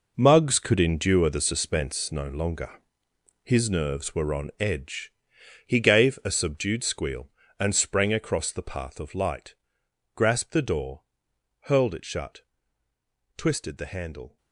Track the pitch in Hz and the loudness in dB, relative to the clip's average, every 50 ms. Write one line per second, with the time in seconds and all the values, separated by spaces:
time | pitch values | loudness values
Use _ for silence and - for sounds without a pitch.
0 | _ _ _ - 120 135 151 165 160 139 - - - - 113 92 87 82 82 80 | _ _ _ 6 6 8 8 8 6 4 -2 -2 0 0 2 4 4 2 2 0
1 | - 95 95 90 85 78 71 73 - - 71 - - - - 78 71 67 - - | 2 4 4 6 4 4 2 0 -2 -2 -2 -4 -4 -2 -2 -2 -2 -4 -6 -8
2 | - - 80 73 71 69 67 76 82 85 82 73 64 - - - _ _ _ _ | -8 -6 -6 -6 -6 -6 -6 -4 -4 -4 -4 -6 -8 -12 -14 -20 _ _ _ _
3 | _ _ _ _ _ _ _ _ _ - 127 117 117 110 95 82 76 71 69 69 | _ _ _ _ _ _ _ _ _ 2 2 2 2 2 0 0 0 -2 -4 -4
4 | - - - 82 78 76 73 71 71 71 _ _ 104 107 87 69 67 - - - | -8 -6 -4 -2 -2 -2 -2 -4 -6 -8 _ _ -2 -2 -2 -4 -6 -10 -12 -14
5 | - - _ _ _ _ _ _ - - - - _ _ 123 120 104 113 104 107 | -14 -16 _ _ _ _ _ _ -20 -20 -20 -20 _ _ -2 2 4 6 6 8
6 | 123 135 - - _ 98 - - - 80 76 - - 98 107 120 - - - - | 6 4 2 -2 _ -4 -4 -2 -2 -4 -4 -4 -2 -2 -2 -2 -4 -6 -6 -4
7 | 82 71 65 62 65 _ _ _ _ _ _ _ 98 104 98 - - - - 98 | -6 -6 -6 -8 -12 _ _ _ _ _ _ _ -2 0 0 0 -2 0 0 0
8 | 98 104 110 110 - - 101 82 - - - - - - - 71 67 69 - - | 2 2 0 -2 -2 -2 -4 -2 -2 -6 -8 -10 -12 -8 -10 -8 -10 -10 -10 -12
9 | 76 - - 92 95 87 69 64 _ - _ _ _ _ _ _ _ _ _ _ | -12 -8 -4 -2 -2 -2 -4 -6 _ -20 _ _ _ _ _ _ _ _ _ _
10 | _ _ _ - 113 107 120 120 - _ - 165 123 98 87 73 65 65 67 - | _ _ _ 2 2 2 2 0 -4 _ -4 -4 -2 0 -4 -4 -4 -8 -12 -16
11 | _ _ _ _ _ _ _ _ _ _ _ _ _ - 143 135 127 110 85 - | _ _ _ _ _ _ _ _ _ _ _ _ _ 0 2 2 2 0 -2 -8
12 | - - - 85 71 - _ - _ _ _ _ _ _ _ _ _ _ _ _ | -12 -8 -8 -8 -8 -8 _ -20 _ _ _ _ _ _ _ _ _ _ _ _
13 | _ _ _ _ _ _ _ - - 165 143 - - 80 71 - 80 76 - 92 | _ _ _ _ _ _ _ -4 -2 -2 -2 -2 -8 -10 -10 -10 -10 -8 -8 -8
14 | 87 82 76 64 62 - _ _ _ _ | -8 -8 -10 -12 -16 -16 _ _ _ _